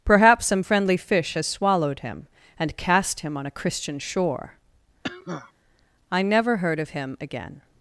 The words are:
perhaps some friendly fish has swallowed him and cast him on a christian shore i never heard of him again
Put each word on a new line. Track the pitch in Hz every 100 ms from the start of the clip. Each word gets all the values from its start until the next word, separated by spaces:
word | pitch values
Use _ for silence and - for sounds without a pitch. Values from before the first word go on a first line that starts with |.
perhaps | - 208 226 233 -
some | 190
friendly | 180 202 196 180
fish | - 196 151
has | 160
swallowed | 151 - 196 185 147 139
him | 120 80 - _ _ -
and | 160 -
cast | - 180 - -
him | 151 147
on |
a | 139
christian | - 180 - - 143
shore | - 190 175 123 - _ _ _ _ _ - 359 - 156 - _ _ _ _ _ _
i | 180
never | 196 214 233 226
heard | 175 156
of | 151
him | 147 135 -
again | 143 127 - 143 _ _